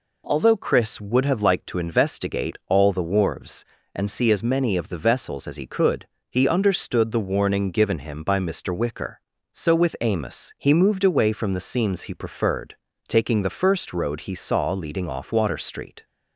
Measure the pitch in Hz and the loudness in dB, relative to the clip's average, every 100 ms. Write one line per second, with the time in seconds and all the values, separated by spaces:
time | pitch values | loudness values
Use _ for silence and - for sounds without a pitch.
0 | _ _ - 151 220 226 - 131 113 - | _ _ -4 2 4 2 2 2 2 -2
1 | 101 120 135 120 101 92 - 90 85 113 | 2 2 2 2 2 2 -2 -4 0 2
2 | 151 - 85 64 71 - _ 98 101 92 | 2 -2 -4 -4 -6 -8 _ 4 4 2
3 | 82 104 95 67 - - - _ _ - | 0 2 2 -2 -6 -6 -8 _ _ -4
4 | 101 - 117 104 110 135 127 92 80 85 | -2 0 2 2 2 0 0 -2 -4 -2
5 | 101 131 - 71 76 71 65 - 160 69 | 0 0 -2 -6 -6 -8 -8 -2 0 0
6 | - _ _ 127 131 180 196 185 - 120 | -10 _ _ 0 0 2 2 0 0 0
7 | 113 117 95 98 101 101 98 95 101 82 | 0 -2 0 0 0 0 -2 0 0 0
8 | 73 73 78 98 90 - - 90 117 - | -6 -6 -2 0 0 -2 -2 -2 -4 -4
9 | - - _ _ _ - - 165 170 - | -10 -10 _ _ _ -2 2 4 2 0
10 | 117 95 62 - - _ 139 160 196 196 | 0 0 -2 -4 -4 _ 2 4 4 2
11 | 196 147 107 107 104 92 - 127 107 90 | 2 4 2 0 -2 0 0 0 0 -2
12 | - 90 90 - 101 67 57 - _ _ | -6 -8 -10 -2 -2 -2 -6 -20 _ _
13 | - 113 113 110 95 - 185 196 - 87 | 0 0 2 0 0 0 0 2 0 -2
14 | 73 76 - 92 - 101 76 95 80 85 | -2 -4 -6 -4 -2 0 0 -4 -4 -6
15 | 87 65 - 110 107 78 - - 50 - | -4 -6 -2 -2 0 0 -2 -4 -12 -16
16 | _ _ _ | _ _ _